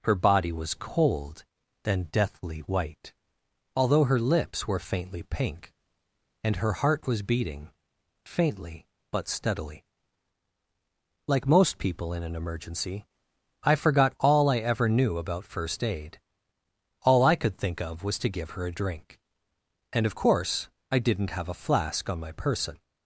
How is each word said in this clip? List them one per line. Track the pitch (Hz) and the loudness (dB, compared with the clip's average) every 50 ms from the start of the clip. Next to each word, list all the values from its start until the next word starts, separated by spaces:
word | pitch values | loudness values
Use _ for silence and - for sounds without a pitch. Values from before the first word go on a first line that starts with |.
| - | 2
Her | 113 104 | 0 0
body | 92 92 104 98 98 85 85 | 4 4 4 4 4 2 0
was | 82 80 82 - - | -6 -6 -6 -8 -8
cold, | - - - - 165 160 135 87 73 71 71 76 - - _ _ _ _ _ _ _ _ | -8 -10 -4 0 2 2 2 2 -2 -6 -10 -14 -16 -20 _ _ _ _ _ _ _ _
then | 107 98 92 90 - | -2 -2 -2 -2 -2
deathly | - 110 104 - _ _ - 82 82 78 | 0 0 0 0 _ _ -10 -8 -8 -8
white, | 76 - 95 92 85 78 78 _ - - _ _ _ _ _ _ _ _ _ _ _ _ _ | -6 -2 -2 -2 -2 -2 -8 _ -20 -20 _ _ _ _ _ _ _ _ _ _ _ _ _
although | 131 131 123 143 156 147 | 0 2 4 4 4 4
her | 123 135 120 | 4 2 2
lips | 113 127 160 165 98 - - - - | 2 2 2 0 0 -2 -6 -8 -4
were | - 98 90 | -2 -4 -4
faintly | - - - 92 90 92 92 87 - | -2 -4 -4 -4 -4 -6 -10 -10 -6
pink, | _ - - - 92 76 87 - - _ _ _ _ _ _ _ _ _ _ _ _ _ _ - | _ -4 -2 -2 -4 -4 -8 -16 -20 _ _ _ _ _ _ _ _ _ _ _ _ _ _ -2
and | 110 104 | -2 -2
her | - 110 110 98 | 0 0 -2 -2
heart | - - 147 156 143 - | 2 2 0 0 0 -2
was | 135 120 107 | -4 -4 -4
beating, | 98 104 120 127 117 82 73 71 73 - _ _ _ _ _ _ _ _ _ _ _ | -2 -2 -2 -2 -2 -4 -6 -10 -12 -16 _ _ _ _ _ _ _ _ _ _ _
faintly | - - - 170 151 107 95 90 82 80 80 _ _ _ _ _ _ | -6 0 0 0 0 0 -4 -10 -12 -12 -14 _ _ _ _ _ _
but | - 98 - | -4 -4 -4
steadily. | - - - - 117 98 85 80 73 76 - _ _ _ _ _ _ _ _ _ _ _ _ _ _ _ _ _ _ _ _ _ _ _ _ _ _ _ _ _ | -4 -8 -2 -2 -2 -2 -2 -6 -8 -12 -16 _ _ _ _ _ _ _ _ _ _ _ _ _ _ _ _ _ _ _ _ _ _ _ _ _ _ _ _ _
"Like | - 139 131 - | 0 0 0 2
most | 131 151 185 190 - - | 4 6 6 6 4 0
people | - - 98 85 - 85 82 87 | -2 -4 -4 -2 -2 -4 -4 -4
in | 85 85 | -4 -4
an | 82 82 | -4 -4
emergency. | 82 82 82 82 82 - - 85 - - 92 92 104 - _ _ _ _ _ _ _ _ _ _ _ - | -4 -4 -4 -6 -6 -8 -8 -8 -8 -6 -6 -8 -8 -10 _ _ _ _ _ _ _ _ _ _ _ 2
I | 143 151 | 2 2
forgot | 147 - 156 139 139 135 131 - _ | 4 2 2 4 4 4 4 2 _
all | - 143 151 147 147 143 | 4 6 6 6 6 4
I | 131 | 2
ever | 117 110 120 117 - 120 110 | 2 2 0 2 2 4 4
knew | 110 120 135 110 85 | 4 4 4 4 2
about | 85 82 87 85 90 - | -2 -2 -2 -4 -6 -6
first | - - - 82 82 - - 123 | -8 -6 -6 -4 -4 -4 -4 -2
aid. | 117 92 78 76 76 - - _ _ _ _ _ _ _ _ _ _ _ _ _ _ _ _ - | -2 -2 -4 -8 -12 -16 -18 _ _ _ _ _ _ _ _ _ _ _ _ _ _ _ _ 4
All | 127 135 123 127 | 4 6 6 6
I | 143 - | 4 4
could | - - 110 - | 4 0 -2 -2
think | - - 92 80 - | 0 -4 -4 -2 -4
of | 87 82 82 80 90 | -6 -6 -6 -4 -4
was | 101 - - | -4 -4 -2
to | - 110 | -4 -4
give | 90 92 80 - | -2 -4 -6 -6
her | - 95 90 | -6 -6 -6
a | 90 | -6
drink, | 85 - 101 95 87 80 - _ - _ _ _ _ _ _ _ _ _ _ _ _ _ _ _ - | -4 -2 -4 -4 -4 -6 -12 _ -20 _ _ _ _ _ _ _ _ _ _ _ _ _ _ _ 0
and | 117 107 | 0 0
of | 110 - | 0 -2
course | - - 240 190 - 95 - - - - - _ _ _ _ | 2 4 4 4 4 2 -4 -6 -6 -8 -10 _ _ _ _
I | 131 131 | -2 2
didn't | 113 123 104 92 101 92 | 2 2 2 2 0 -2
have | - 95 82 | -2 -6 -6
a | 82 90 | -6 -8
flask | - - - 147 107 80 78 - - - - | -8 -2 0 0 0 0 -2 -6 -6 -4 -4
on | 92 82 | -6 -6
my | 80 80 | -6 -10
person. | 80 - - 147 127 - - - 76 - _ _ _ _ _ | -10 -4 -2 -2 -2 -2 -4 -8 -8 -14 _ _ _ _ _